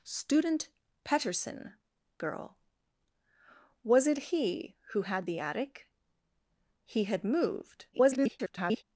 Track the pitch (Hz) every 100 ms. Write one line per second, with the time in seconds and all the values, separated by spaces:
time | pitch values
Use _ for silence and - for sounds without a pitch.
0 | - - - 294 330 311 - _ _ _
1 | - 294 247 175 - - - - _ _
2 | _ _ 156 - - _ _ _ _ _
3 | _ _ _ _ - - _ _ 214 247
4 | 277 285 - 339 214 175 - _ - 208
5 | 185 190 175 165 147 175 277 - - _
6 | _ _ _ _ _ _ _ _ _ 226
7 | 196 240 196 320 302 - - - - -
8 | 269 262 277 - - - 180 220 _